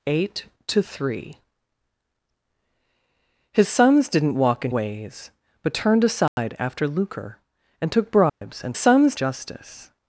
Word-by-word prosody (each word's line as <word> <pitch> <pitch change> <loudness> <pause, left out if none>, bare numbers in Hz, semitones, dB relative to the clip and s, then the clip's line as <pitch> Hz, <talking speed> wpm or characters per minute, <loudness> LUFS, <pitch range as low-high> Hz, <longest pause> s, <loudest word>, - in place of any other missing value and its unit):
Eight 170 +8 -2 0.2
to 205 - +1
three 135 - -8 2.2
His 210 -1 +4
sons 270 +3 +5
didn't 150 -3 +1
walk 125 -1 0
in 130 - -3
ways, 105 -3 -7 0.3
but - - -2
turned 220 +1 +2
aside 155 - -1
after 130 +4 -3
lucre, 190 +7 -6 0.4
and 160 0 -4
took 230 0 0
bribes, 185 -12 +1
and 125 -1 -7
sons 270 +3 +5
justice. 130 -1 -8
155 Hz, 120 wpm, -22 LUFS, -, 2.2 s, sons